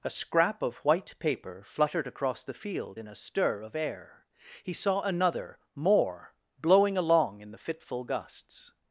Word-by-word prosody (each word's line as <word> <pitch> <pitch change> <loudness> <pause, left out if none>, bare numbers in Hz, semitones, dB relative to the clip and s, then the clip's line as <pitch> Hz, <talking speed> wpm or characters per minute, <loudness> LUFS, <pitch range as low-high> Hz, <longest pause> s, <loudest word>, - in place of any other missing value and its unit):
A - - -3
scrap 170 +6 +4
of 120 - -4
white 160 +6 +2
paper 105 - -3
fluttered 150 - 0
across 130 0 -3
the - - -9
field 205 - -7
in 110 -1 -11
a 105 - -13
stir 105 - +1
of 110 - -13
air. 155 -1 -6 0.4
He 180 - -6
saw 195 +2 +4
another, 180 -3 -1 0.2
more, 150 - +1 0.3
blowing 195 +5 +5
along 165 - +3
in 105 0 -15
the 110 - -15
fitful 155 -6 -7
gusts. - - -5
155 Hz, 160 wpm, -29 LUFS, 115-185 Hz, 0.4 s, blowing